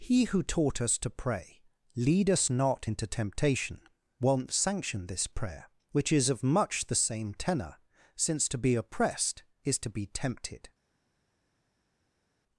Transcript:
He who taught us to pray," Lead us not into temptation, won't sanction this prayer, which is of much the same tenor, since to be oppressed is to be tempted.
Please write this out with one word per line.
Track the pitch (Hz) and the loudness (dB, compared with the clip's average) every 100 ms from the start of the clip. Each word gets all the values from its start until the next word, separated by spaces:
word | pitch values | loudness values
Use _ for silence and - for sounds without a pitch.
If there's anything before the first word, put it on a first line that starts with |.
He | - 247 | 4 2
who | 233 190 | 4 2
taught | - - 143 - | 0 0 0 0
us | 120 - | -2 -2
to | - | -4
pray," | - 127 101 - - _ _ _ | -4 -4 -4 -6 -20 _ _ _
Lead | 117 123 185 196 | 0 4 4 4
us | 185 - | 4 2
not | 127 135 123 - | 2 2 0 -4
into | 107 | -4
temptation, | 107 - 104 - 147 127 - - - _ _ _ | -4 -2 -4 0 2 2 -4 -10 -18 _ _ _
won't | 123 135 127 | 2 2 0
sanction | - 190 196 - 101 90 | 0 0 -2 -4 -6 -6
this | 95 - | -6 -4
prayer, | - 101 71 - _ _ | -4 -4 -8 -16 _ _
which | 147 - | 0 2
is | 156 127 | 2 2
of | 127 | 0
much | 131 175 - - | 2 2 0 -4
the | - | -2
same | 120 - 110 110 | 0 0 -2 -6
tenor, | 98 - 180 78 - _ _ _ | -4 -2 0 -4 -12 _ _ _
since | - - 151 - | -4 -2 0 -2
to | 127 | 2
be | 127 | 2
oppressed | 120 - - 233 - - - _ _ | 2 0 0 0 0 -4 -6 _ _
is | - 127 | -4 -2
to | 117 | -4
be | 104 | -6
tempted. | 101 - 135 113 - - - _ _ _ _ _ _ _ _ _ _ _ _ _ _ _ _ _ _ | -6 -4 -4 -4 -10 -14 -20 _ _ _ _ _ _ _ _ _ _ _ _ _ _ _ _ _ _